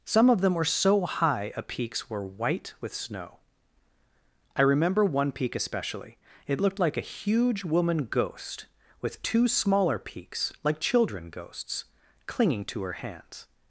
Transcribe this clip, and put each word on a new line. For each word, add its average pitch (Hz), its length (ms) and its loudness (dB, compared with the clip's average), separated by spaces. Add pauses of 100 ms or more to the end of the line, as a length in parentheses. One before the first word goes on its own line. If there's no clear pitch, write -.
Some 233 240 6
of 220 120 6
them 185 120 6
were 165 120 2
so 196 400 4
high 113 500 0
a 113 60 -4
peaks - 480 -6
were 101 160 -2
white 113 560 -4
with 113 120 -6
snow. 92 440 -10 (1160)
I 139 80 4
remember 165 420 4
one 139 260 0
peak - 240 -4
especially. - 640 -6 (300)
It 139 120 -2
looked 190 200 0
like 170 180 2
a 120 40 0
huge 226 640 -2
woman 165 420 0
ghost - 600 -4 (360)
with - 200 -4
two 240 260 2
smaller 196 520 2
peaks, - 520 -8 (120)
like 156 160 0
children 113 500 0
ghosts, - 560 -10 (400)
clinging 127 400 0
to 104 180 -6
her 90 100 -4
hands. - 540 -12 (220)